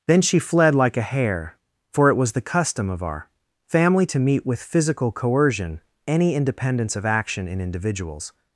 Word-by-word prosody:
Then 165 +4 +6
she 180 -1 +4
fled 160 -2 +4
like 130 -3 +2
a - - +1
hare; 110 -10 -3 0.4
for 145 -1 +6
it - - +3
was 125 -3 +1
the 130 - -3
custom 130 - -1
of 90 -1 -7
our 75 -3 -8 0.4
Family 175 +3 +4
to 145 - -2
meet 135 +1 +1
with 125 -3 -3
physical 155 -8 -1
coercion 120 - 0 0.3
any 170 +3 +1
independence 130 -6 -2
of 105 - -7
action 110 -3 -1
in 95 +2 -7
individuals. 90 -3 -7
125 Hz, 175 wpm, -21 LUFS, 100-150 Hz, 0.4 s, Then